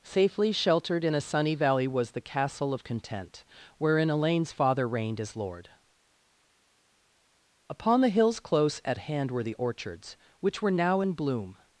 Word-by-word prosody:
Safely 200 +2 +2
sheltered 170 -2 +2
in 160 -2 +2
a 145 - +1
sunny 150 +2 0
valley 135 -4 +2
was 125 -3 -2
the 120 - -9
Castle 140 0 -2
of 130 - -7
Content, 110 -5 -9 0.3
wherein 155 +1 +3
Elaine's 160 +2 +1
father 130 -1 +2
reigned 110 -2 -4
as 105 0 -8
Lord. 90 -5 -8 2.0
Upon 235 +3 +3
the 255 - +6
hills 225 +1 +4
close 150 -2 +1
at 130 -2 -2
hand 140 -4 -4
were 125 -1 -2
the 115 -1 -6
orchards, 120 -8 -7 0.2
which 195 +3 -1
were 205 -2 +2
now 180 +2 +3
in 195 -1 0
bloom. 125 - -4
150 Hz, 160 wpm, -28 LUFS, 120-170 Hz, 2.0 s, the